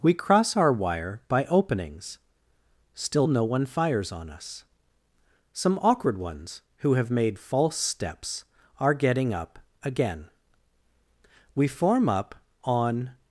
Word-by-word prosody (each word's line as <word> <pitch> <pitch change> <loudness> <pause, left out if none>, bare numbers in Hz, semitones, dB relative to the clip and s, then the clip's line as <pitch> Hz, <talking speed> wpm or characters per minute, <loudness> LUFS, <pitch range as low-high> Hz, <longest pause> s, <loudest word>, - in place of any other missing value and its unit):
We 170 +2 +5
cross 210 +5 +4
our 150 -4 +6
wire 95 0 -4
by 130 +2 +2
openings. 95 - -1 0.8
Still 145 -3 +1
no 125 -6 +2
one 130 +4 0
fires 130 - -1
on 80 -2 -12
us. - - -13 0.9
Some 185 +1 +1
awkward 230 - +3
ones 85 -2 -10 0.2
who 140 -3 +2
have 125 -2 0
made 115 -4 +1
false 145 +9 0
steps - - -3 0.4
are 140 +2 +3
getting 130 -3 +1
up 85 -6 -8 0.2
again. 100 - -3 1.3
We 140 +1 +3
form 180 - +2
up 95 +1 -2 0.3
on 120 0 -1
125 Hz, 125 wpm, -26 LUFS, 100-150 Hz, 1.3 s, our